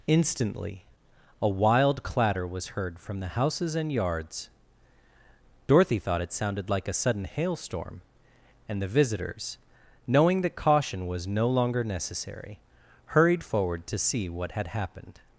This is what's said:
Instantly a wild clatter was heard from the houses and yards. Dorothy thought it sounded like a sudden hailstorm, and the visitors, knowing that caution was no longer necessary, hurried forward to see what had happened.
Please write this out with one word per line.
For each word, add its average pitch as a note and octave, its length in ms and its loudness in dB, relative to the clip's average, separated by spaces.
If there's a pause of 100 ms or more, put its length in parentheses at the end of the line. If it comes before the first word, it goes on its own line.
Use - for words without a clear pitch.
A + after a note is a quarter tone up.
Instantly G2+ 760 0 (580)
a A2 40 2
wild A#2 560 4
clatter G#2 420 0
was F2+ 240 -6
heard F2+ 300 -6
from G2 200 -8
the F#2 100 -6
houses D#3 440 -2
and D#3 180 -2
yards. F2 580 -2 (1160)
Dorothy D3+ 320 6
thought F2 240 -2
it F2 120 -4
sounded G2+ 360 -4
like G2 180 0
a F#2+ 60 -4
sudden G#2 320 0
hailstorm, G2 760 -6 (680)
and G2+ 100 -4
the F#2+ 80 -2
visitors, G#2+ 720 0 (480)
knowing D#3+ 360 4
that F3+ 140 -2
caution C#3+ 520 2
was F2+ 200 -4
no G#2+ 220 0
longer B2 340 2
necessary, - 760 -8 (460)
hurried E3+ 380 4
forward F2 460 -2
to G#2+ 100 -4
see G2+ 300 0
what F2 240 -6
had G2+ 160 -4
happened. - 520 -8 (180)